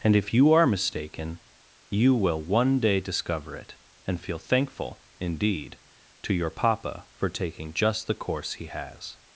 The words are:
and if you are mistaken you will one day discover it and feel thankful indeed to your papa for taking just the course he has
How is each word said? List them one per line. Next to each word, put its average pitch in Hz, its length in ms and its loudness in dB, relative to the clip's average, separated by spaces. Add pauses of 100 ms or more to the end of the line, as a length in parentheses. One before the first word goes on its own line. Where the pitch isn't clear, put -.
and 107 120 6
if 101 180 2
you 135 180 6
are 165 140 6
mistaken 82 720 -2 (500)
you 120 260 4
will 87 260 2
one 123 380 2
day 104 200 4
discover 80 560 -4
it 64 200 -16 (320)
and 90 120 -2
feel 82 200 -6
thankful 127 600 -2 (200)
indeed 87 580 -2 (460)
to - 100 -2
your 85 160 0
papa - 640 -2
for - 160 -2
taking 82 440 -6
just 107 340 0
the 107 80 0
course - 380 -6
he - 120 -10
has 71 520 -12 (180)